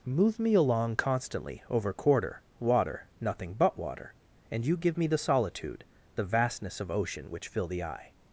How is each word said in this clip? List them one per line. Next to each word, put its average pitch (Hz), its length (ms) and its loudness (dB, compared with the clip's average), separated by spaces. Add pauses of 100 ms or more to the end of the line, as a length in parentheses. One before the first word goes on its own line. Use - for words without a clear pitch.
Move 180 360 2
me 226 160 4
along 117 400 4
constantly 95 720 -2
over 101 240 2
quarter, - 480 2 (180)
water, 117 480 2 (120)
nothing 95 340 -4
but 151 240 2
water, 78 380 -8 (340)
and 113 160 -4
you 165 120 2
give 170 200 0
me 165 120 0
the 156 80 2
solitude, 95 680 -2 (300)
the 107 80 0
vastness 113 560 -2
of 95 100 -6
ocean 85 400 -2
which - 200 -10
fill 95 180 -4
the 87 160 -4
eye. 80 300 -10 (200)